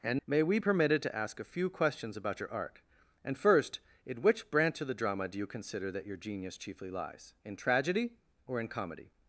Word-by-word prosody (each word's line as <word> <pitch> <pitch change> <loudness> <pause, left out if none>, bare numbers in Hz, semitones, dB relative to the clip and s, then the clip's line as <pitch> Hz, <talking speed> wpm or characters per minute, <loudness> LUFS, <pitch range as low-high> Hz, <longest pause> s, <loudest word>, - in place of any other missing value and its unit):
"And 120 +4 +1
"may 150 +2 +4
we 190 +7 +4
permitted 160 -8 +4
to - - -3
ask 110 +1 -4
a - - -7
few 185 +1 -2
questions 140 - -1
about 105 - -4
your - - -6
art? - - -6 0.4
And - - -4
first, - - +6 0.3
in 130 -2 -8
which 225 +1 +4
branch 155 +2 +4
of 155 - -4
the 130 - -1
drama 100 -4 -1
do 100 +3 -10
you 100 - -3
consider 95 -4 -6
that 100 +1 -7
your 100 -1 -8
genius 95 -1 -8
chiefly 95 0 -10
lies, 95 - -8
in 100 -1 -10
tragedy 180 - +2 0.3
or 125 -2 -3
in 115 - -4
comedy?" - - -8
120 Hz, 215 wpm, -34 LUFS, 100-160 Hz, 0.4 s, first